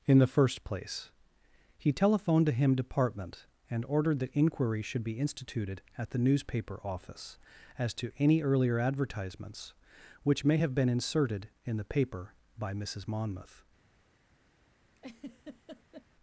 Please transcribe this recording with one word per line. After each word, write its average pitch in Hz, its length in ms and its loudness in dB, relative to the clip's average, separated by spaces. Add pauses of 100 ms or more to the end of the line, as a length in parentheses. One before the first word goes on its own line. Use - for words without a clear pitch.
In 135 100 8
the 131 100 8
first 131 360 2
place, - 480 -10 (640)
he 151 140 2
telephoned 170 560 4
to 151 40 2
him 135 220 2
department 117 720 -2 (240)
and 117 160 -4
ordered 151 340 0
that 127 160 -6
inquiry 131 460 2
should 113 220 -6
be 110 160 -6
instituted 110 640 -6 (120)
at 117 140 -8
the - 80 -6
newspaper 123 680 0
office - 540 -10 (400)
as 120 160 -2
to - 240 -8
any 156 240 4
earlier 131 380 2
advertisements 104 960 -6 (500)
which 143 220 2
may 151 120 6
have 156 180 0
been 127 160 2
inserted 120 600 0 (160)
in 117 100 -4
the 107 80 -4
paper 117 500 -4 (240)
by 107 140 -4
Missus 104 380 -8
Monmouth. 107 560 -8 (2500)